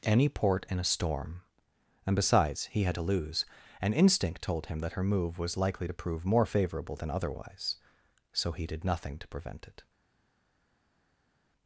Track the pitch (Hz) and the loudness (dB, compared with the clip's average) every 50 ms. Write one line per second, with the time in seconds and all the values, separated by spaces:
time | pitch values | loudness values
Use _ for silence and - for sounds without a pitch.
0 | - 113 107 117 143 143 - - - 98 92 92 - - 95 90 90 - - - | 4 4 4 6 4 4 2 2 2 4 2 2 0 -2 -2 -2 0 -2 0 0
1 | 90 80 76 69 67 73 85 90 _ _ _ _ _ _ _ _ _ _ _ _ | 0 0 0 -2 -4 -6 -10 -12 _ _ _ _ _ _ _ _ _ _ _ _
2 | _ 98 98 101 98 - 123 104 80 76 69 - - - - 107 98 90 85 87 | _ 0 2 2 4 4 6 6 4 4 0 -6 -10 -4 -2 0 0 0 0 0
3 | 82 87 98 92 78 76 73 - - - - - - - - - - 101 107 135 | 0 0 0 0 -2 -4 -6 -6 -6 -8 -10 -20 -20 -20 -10 -2 -2 0 4 6
4 | 185 196 - - - 82 - - - - 87 80 - - 82 78 80 80 - 95 | 6 6 6 4 0 -2 -2 -4 -4 -2 -2 -2 -2 -4 -6 -4 -4 -4 -2 -2
5 | 92 98 104 95 87 85 85 87 85 85 - 95 95 95 - - 90 85 87 - | 0 2 2 2 0 0 -2 -4 -4 -4 0 0 0 0 0 -2 -4 -6 -6 -4
6 | - 87 82 80 82 95 107 120 113 - - 104 95 82 78 73 71 - 73 - | -4 -4 -4 -2 0 2 4 4 4 4 2 2 2 2 -2 -6 -6 -6 -6 -6
7 | - 76 71 92 82 73 67 - - - - - - - - _ _ _ _ _ | -4 -4 -2 -2 -2 -4 -6 -6 -10 -14 -14 -10 -8 -8 -8 _ _ _ _ _
8 | _ _ _ _ _ _ _ - - - 80 - 82 - - 80 87 92 85 82 | _ _ _ _ _ _ _ -4 -4 -4 -4 -4 -4 -6 -6 -2 0 0 0 0
9 | - 71 71 78 - - - 73 85 - 50 - - - - - - _ _ _ | -2 -10 -10 -10 -12 -10 -10 -8 -8 -8 -12 -12 -16 -18 -20 -20 -20 _ _ _
10 | _ _ _ _ _ _ _ _ _ _ _ _ _ _ _ _ _ _ _ _ | _ _ _ _ _ _ _ _ _ _ _ _ _ _ _ _ _ _ _ _
11 | _ _ _ _ _ _ _ _ _ _ _ _ _ | _ _ _ _ _ _ _ _ _ _ _ _ _